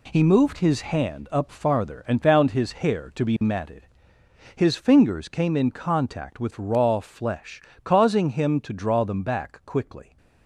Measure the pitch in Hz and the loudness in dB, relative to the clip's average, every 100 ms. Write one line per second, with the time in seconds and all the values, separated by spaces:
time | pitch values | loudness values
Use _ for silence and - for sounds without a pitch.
0 | - 160 160 202 285 - 170 139 - 160 | -2 2 4 4 4 0 0 0 -4 -4
1 | 110 73 73 143 139 - 151 139 98 - | -4 -8 -6 -4 -4 -4 -2 -2 -4 -10
2 | - 120 156 156 143 117 117 - 175 92 | -2 0 4 4 4 0 -4 -2 -4 -4
3 | 67 - 117 113 107 101 78 69 _ _ | -8 -4 -2 0 0 -2 -6 -18 _ _
4 | _ _ _ _ - - 175 135 - 285 | _ _ _ _ -20 0 0 2 4 6
5 | 156 82 - - 170 151 127 - - 165 | 6 0 -8 -4 -2 0 -2 -2 -4 -2
6 | 127 - 67 - 117 - 101 117 120 107 | -2 -6 -14 -8 -8 -6 -2 2 2 0
7 | - - 117 92 - - - - - 185 | -4 -8 -6 -6 -12 -20 -20 -20 0 2
8 | 226 208 170 120 147 151 - 98 107 117 | 4 2 0 0 0 -2 -4 -6 0 0
9 | 104 98 95 117 69 - - 139 - 69 | 0 -4 -4 -6 -8 -18 -6 -6 -6 -18
10 | - _ _ _ | -20 _ _ _